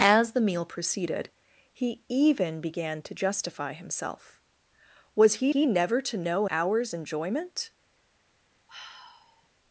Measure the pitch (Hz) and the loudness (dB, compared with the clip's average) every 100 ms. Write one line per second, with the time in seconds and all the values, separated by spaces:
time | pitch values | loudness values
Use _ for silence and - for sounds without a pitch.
0 | 202 220 233 254 214 175 170 - 165 - | 8 6 4 0 0 -2 -6 -6 -6 -4
1 | 170 156 - _ _ _ _ - 247 226 | -4 -4 -8 _ _ _ _ -6 -4 -4
2 | _ 254 302 233 165 160 160 165 160 156 | _ 2 4 4 -2 -2 -6 -6 -6 -6
3 | - - 190 202 - - 143 151 151 - | -10 -2 -2 -2 -6 -6 -8 -8 -10 -8
4 | - - - - _ _ _ _ - - | -8 -10 -16 -20 _ _ _ _ -20 -20
5 | _ - 214 - 262 277 294 175 180 247 | _ 6 6 6 0 2 4 2 2 0
6 | 269 214 170 175 208 160 175 226 240 170 | -2 -4 -2 0 0 0 0 0 -2 -8
7 | 151 151 170 254 359 - - _ _ _ | -6 -6 -4 -4 -6 -10 -12 _ _ _
8 | _ _ _ _ _ _ _ - - - | _ _ _ _ _ _ _ -20 -20 -20
9 | - - _ _ _ _ _ | -20 -20 _ _ _ _ _